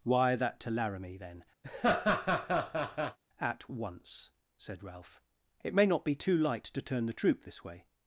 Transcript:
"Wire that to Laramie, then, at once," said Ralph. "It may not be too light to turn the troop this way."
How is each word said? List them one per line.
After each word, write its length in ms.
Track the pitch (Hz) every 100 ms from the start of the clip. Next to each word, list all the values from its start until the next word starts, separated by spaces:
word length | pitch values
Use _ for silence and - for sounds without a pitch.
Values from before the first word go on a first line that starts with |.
"Wire 340 | 117 123 127 123
that 220 | 120 -
to 100 | 123
Laramie, 460 | 113 110 95 92 92
then, 280 | 90 87 - _ - - 233 - 214 175 - 175 - 175 - 160 139 - 143 - _ _
at 280 | 127 - -
once," 640 | 120 104 87 - - - _ _ _
said 240 | - 90
Ralph. 400 | 98 90 - - _ _ _ _
"It 100 | -
may 120 | 180 208
not 200 | 170 -
be 100 | 143
too 220 | - 170
light 260 | 156 113
to 180 | - 135
turn 240 | - 127 113
the 80 |
troop 300 | - 196 -
this 200 | - -
way." 220 | 95 87 _ _